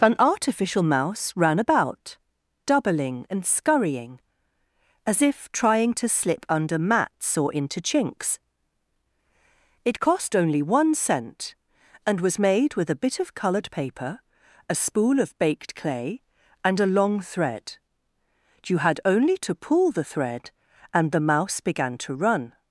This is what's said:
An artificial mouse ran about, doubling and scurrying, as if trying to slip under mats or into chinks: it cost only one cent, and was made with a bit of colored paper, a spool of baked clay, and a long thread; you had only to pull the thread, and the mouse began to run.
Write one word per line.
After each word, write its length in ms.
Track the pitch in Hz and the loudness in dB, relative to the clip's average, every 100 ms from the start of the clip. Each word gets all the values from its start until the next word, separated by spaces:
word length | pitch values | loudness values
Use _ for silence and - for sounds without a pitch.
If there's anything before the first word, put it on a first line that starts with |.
An 120 | 220 - | 4 4
artificial 640 | 269 381 - - 190 202 | 4 4 -2 -2 -2 2
mouse 500 | 165 135 147 214 - | 2 2 0 -4 -8
ran 240 | - 165 160 | 0 2 2
about, 580 | 226 302 139 - - - _ _ _ _ | 2 2 2 -4 -18 -20 _ _ _ _
doubling 640 | - 277 208 160 135 127 - | 0 2 2 0 -2 -6 -6
and 160 | 190 | -6
scurrying, 760 | 175 - - 302 180 131 117 127 _ _ _ _ _ _ _ _ | -2 -2 2 2 0 -4 -8 -18 _ _ _ _ _ _ _ _
as 160 | - 208 | -2 2
if 300 | 285 - - | 2 0 -8
trying 420 | - 226 220 233 | 0 2 4 2
to 160 | 233 233 | 0 -2
slip 340 | - 185 160 - | 0 0 -2 -2
under 300 | 160 156 165 | 0 0 0
mats 580 | 175 226 - _ - - | 2 0 0 _ -4 0
or 160 | 143 | 0
into 260 | 147 139 - | -2 -4 -4
chinks: 600 | - 302 185 - - - _ _ _ _ _ _ _ _ _ _ _ _ _ _ | -2 0 -2 -4 -6 -6 _ _ _ _ _ _ _ _ _ _ _ _ _ _
it 140 | 240 233 | -4 0
cost 360 | 302 370 - | 0 0 0
only 280 | 202 165 147 | 0 2 0
one 320 | 147 262 311 | 2 2 2
cent, 580 | 302 - 151 117 - - - _ _ _ - | 0 0 -2 -4 -12 -14 -14 _ _ _ -6
and 160 | - 202 | -2 0
was 220 | 180 180 | 0 2
made 340 | 202 196 294 | 2 4 2
with 140 | - 170 | 0 -2
a 80 | 156 | 0
bit 220 | 254 - | -2 -2
of 160 | 359 | -6
colored 340 | - 196 196 - | -4 -2 -2 -4
paper, 520 | - 135 - 131 214 _ _ _ _ - | -8 -8 -6 -10 -10 _ _ _ _ -6
a 60 | |
spool 460 | 175 - 214 226 277 | -4 0 0 2 2
of 180 | 190 _ | 0 _
baked 380 | 160 - - | 0 0 -8
clay, 480 | - 160 123 127 233 _ _ _ _ | -8 -6 -4 -6 -8 _ _ _ _
and 160 | 185 190 | -2 2
a 100 | 196 | 2
long 320 | 190 202 208 | 2 2 0
thread; 560 | 180 - 147 110 - - _ _ _ _ _ _ _ _ | -4 -4 -4 -4 -14 -18 _ _ _ _ _ _ _ _
you 140 | - 175 | -4 0
had 200 | 165 151 | 0 0
only 320 | 196 196 294 381 | 2 2 2 0
to 160 | - | -4
pull 380 | - - 320 370 | -8 0 2 2
the 160 | 175 147 | 0 -4
thread, 420 | - 127 120 - _ _ _ - | -4 -4 -6 -12 _ _ _ -4
and 200 | 175 160 | 0 2
the 100 | 160 | 2
mouse 400 | 151 151 190 - | 2 2 0 -4
began 340 | - 160 131 123 | -4 -4 -4 -6
to 160 | - | -10
run. 400 | 135 208 202 120 _ _ | -2 0 0 -4 _ _